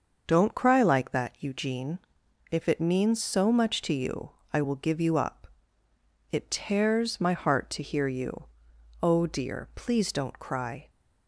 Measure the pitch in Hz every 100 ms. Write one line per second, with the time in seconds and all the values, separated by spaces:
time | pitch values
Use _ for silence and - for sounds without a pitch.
0 | _ _ - 165 214 - 247 262 208 135
1 | - 131 123 _ 143 131 139 127 135 175
2 | _ _ _ _ _ 165 - - 165 185
3 | 214 226 - 196 202 240 226 - - 139
4 | 127 - - _ _ 151 139 139 160 160
5 | 165 156 - - - _ _ _ _ _
6 | _ _ _ - - - - 202 214 226
7 | 233 - 180 175 160 139 - - 147 147
8 | 139 127 127 - - _ - - - -
9 | 170 170 170 - 123 - - - - 240
10 | 190 - 135 - - 131 123 131 - _
11 | _ _